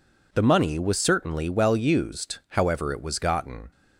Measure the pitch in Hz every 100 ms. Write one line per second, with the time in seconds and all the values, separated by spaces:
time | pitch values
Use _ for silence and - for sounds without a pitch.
0 | _ _ _ - 110 185 90 78 92 95
1 | - 185 87 78 80 92 110 113 123 151
2 | 60 - - - _ - 90 80 73 67
3 | 76 71 85 82 69 58 57 _ _